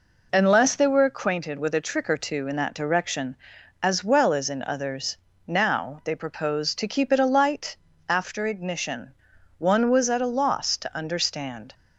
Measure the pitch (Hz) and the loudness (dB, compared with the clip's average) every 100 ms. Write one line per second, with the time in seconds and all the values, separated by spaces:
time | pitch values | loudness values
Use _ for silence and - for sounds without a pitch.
0 | _ _ _ 190 190 208 254 - 277 269 | _ _ _ 4 6 6 6 4 4 6
1 | 269 - 202 180 160 143 151 156 - 311 | 2 2 -2 -2 -4 -4 0 -2 -2 -6
2 | - 151 - 147 135 143 143 - 147 170 | -2 -2 -2 -4 -4 -2 -4 -4 0 0
3 | - 151 131 131 - - - _ 185 185 | 0 -6 -6 -8 -20 -20 -20 _ -2 -2
4 | 196 277 233 147 135 139 - 139 139 135 | 2 4 4 2 -2 -6 -6 -4 -4 -6
5 | - - _ _ - 175 214 131 101 151 | -8 -10 _ _ -4 0 2 0 -4 -8
6 | - 160 160 - 151 151 151 - 214 - | -6 -6 -8 -4 -2 -2 -4 -4 -4 -2
7 | 269 269 262 269 285 294 - - _ _ | 2 2 4 4 2 0 -10 -16 _ _
8 | - 175 - - 214 208 180 170 - 120 | -2 -2 -2 -4 -4 -4 -6 -4 -6 -8
9 | 135 _ _ - _ _ 165 214 240 254 | -12 _ _ -20 _ _ 2 4 4 2
10 | 240 240 247 240 277 - - - - 156 | 2 0 0 0 0 0 -4 -6 -6 -6
11 | 156 170 - 151 139 120 123 - _ | -6 -4 -4 -4 -8 -10 -16 -20 _